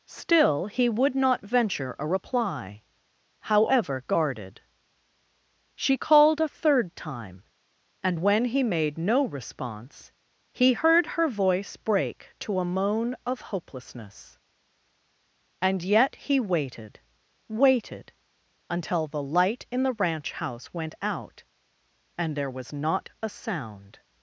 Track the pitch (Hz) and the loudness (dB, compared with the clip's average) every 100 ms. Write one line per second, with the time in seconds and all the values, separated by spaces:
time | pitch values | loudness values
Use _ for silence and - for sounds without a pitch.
0 | _ - - 330 220 143 202 - 240 214 | _ -18 2 4 4 2 -2 0 0 4
1 | 269 262 262 254 202 247 220 - 131 - | 2 2 0 0 0 0 0 -2 -6 -4
2 | 151 190 - 247 214 139 98 104 _ _ | -2 -2 0 -2 0 -4 -8 -12 _ _
3 | _ _ _ _ - 214 - 254 180 131 | _ _ _ _ 2 4 4 2 0 -6
4 | - 185 151 113 95 110 _ _ _ _ | 0 0 0 -2 -10 -14 _ _ _ _
5 | _ _ _ _ _ _ _ - - 269 | _ _ _ _ _ _ _ -6 -2 0
6 | - 302 302 311 311 _ 311 277 180 - | 6 8 8 4 -2 _ 2 2 0 -8
7 | 160 123 104 92 _ _ _ _ _ _ | -8 -8 -8 -12 _ _ _ _ _ _
8 | 185 170 185 208 240 262 247 170 151 151 | -2 0 2 2 2 0 2 2 0 0
9 | 175 247 254 143 - - 127 107 120 - | 0 2 0 -4 -10 -8 -8 -6 -12 -20
10 | - _ _ _ _ - 254 240 320 330 | -20 _ _ _ _ 2 2 4 4 4
11 | 320 - 320 208 190 185 202 - - 202 | 2 -2 -2 0 0 0 -4 -10 -2 0
12 | 131 - - _ - 185 180 185 196 220 | 0 -6 -20 _ -4 -2 -2 0 0 0
13 | 233 254 - 254 - 185 - 131 - 123 | -4 -6 -6 -6 -6 -8 -6 -14 -12 -14
14 | 101 - - _ _ _ _ _ _ _ | -14 -16 -20 _ _ _ _ _ _ _
15 | _ _ _ _ _ _ 185 190 180 208 | _ _ _ _ _ _ 0 0 2 2
16 | 269 - - 277 202 170 135 - 110 - | 2 -2 -2 0 2 0 0 -8 -14 -16
17 | _ _ _ _ _ 220 269 262 - 98 | _ _ _ _ _ 2 4 4 -2 -14
18 | - _ _ _ _ _ _ 175 - 175 | -14 _ _ _ _ _ _ -6 -2 -2
19 | 156 147 139 165 185 226 - 247 262 226 | -2 -4 0 2 2 -2 -6 -2 -2 0
20 | 180 160 - - 156 120 - 175 160 - | -2 -2 -8 -8 -6 -8 -8 -6 -6 -6
21 | 208 160 110 - _ _ _ _ _ _ | -6 -6 -8 -18 _ _ _ _ _ _
22 | _ - 165 147 139 127 127 143 156 180 | _ -6 -4 -2 -4 -6 -8 -4 -2 -2
23 | - _ 220 - - 170 113 101 101 - | -4 _ -8 -8 -6 -6 -6 -12 -16 -20
24 | _ _ | _ _